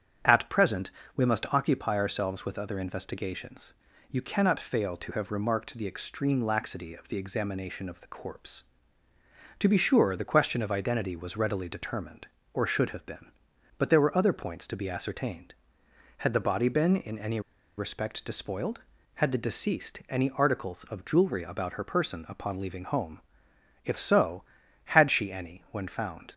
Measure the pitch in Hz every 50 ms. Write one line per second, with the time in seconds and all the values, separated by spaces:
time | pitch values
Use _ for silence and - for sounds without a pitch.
0 | _ _ _ _ - - 120 117 - - - - 196 - 113 92 98 - - -
1 | - - _ - 127 123 117 - - - - 139 - - 135 - - 117 107 101
2 | 101 98 - - 101 95 95 95 - 101 95 101 104 98 104 95 92 92 - 92
3 | - - 98 95 104 95 90 - - - - - - - - _ _ _ _ -
4 | _ _ - 127 - - - - 202 190 151 - - - - 113 104 95 87 -
5 | - 92 - 113 98 - 104 101 104 117 113 107 - - - 117 107 95 90 -
6 | - - - - 143 143 139 131 117 110 107 110 - - - 90 87 82 82 -
7 | - - 110 101 92 95 - 113 104 101 95 95 95 92 - - 98 90 87 -
8 | - _ - - - 95 - - _ - - - - _ _ _ _ _ _ _
9 | _ _ _ _ _ _ _ - - - - - - 190 208 185 - - 277 226
10 | 123 98 92 95 104 - - 151 - - - 127 113 98 104 98 95 123 120 117
11 | 101 98 87 82 87 90 - 107 110 104 104 95 92 85 - - - - - 110
12 | 82 78 80 - - - _ _ _ _ _ 135 117 - - - 131 - - -
13 | - - 80 - - - _ _ _ _ _ _ _ _ _ _ 156 - 165 156
14 | 143 147 - 175 185 202 - - - 98 85 82 - - - 95 101 92 90 95
15 | - 107 95 - 131 117 90 82 - - - _ _ _ _ _ _ _ _ -
16 | - - - - - 135 110 113 101 104 95 101 120 123 120 151 156 175 190 -
17 | - 113 110 107 104 107 113 107 104 _ _ _ _ _ _ - 101 - - -
18 | 107 110 - - - - - - - - 98 95 120 202 233 - - _ _ _
19 | _ _ _ - 151 139 131 123 - 120 - - - 208 190 - - - - -
20 | - - 135 127 131 135 131 - 139 143 131 - - 95 87 - - - 110 92
21 | - - - 165 196 175 123 92 82 82 87 95 92 90 - - 101 - - 180
22 | 160 - - 82 80 - 98 - - 107 98 95 98 92 90 90 92 - - 95
23 | 90 80 80 - _ _ _ _ _ _ _ _ _ _ _ _ _ - - -
24 | - - 202 202 123 - 87 92 - _ _ _ _ _ _ _ _ - - 160
25 | 151 143 - - 107 95 95 95 90 85 87 92 _ _ - 104 95 90 - -
26 | 110 95 82 85 - - -